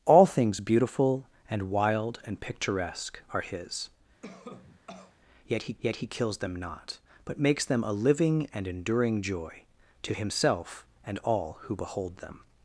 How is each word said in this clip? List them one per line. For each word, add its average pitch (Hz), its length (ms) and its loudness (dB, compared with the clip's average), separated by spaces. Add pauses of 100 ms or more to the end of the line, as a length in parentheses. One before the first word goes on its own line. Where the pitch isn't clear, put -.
All 170 200 12
things 110 360 0
beautiful 131 640 2 (200)
and 98 220 -4
wild 107 560 0
and 104 140 -8
picturesque - 800 -6 (120)
are 98 80 0
his, - 500 -10 (1500)
yet 113 160 -2
he 117 180 -8
yet 113 160 -2
he - 120 -8
kills 110 300 -4
them 92 180 -6
not, 87 440 -10 (260)
but - 140 -8
makes 143 260 2
them 117 180 2
a 110 100 -2
living 147 600 4
and 98 140 -6
enduring 107 560 0
joy, 90 400 -6 (400)
to - 100 -6
himself 98 720 -2 (200)
and 101 140 -6
all 101 440 -2
who 107 120 -4
behold 90 420 -6
them. - 280 -16 (200)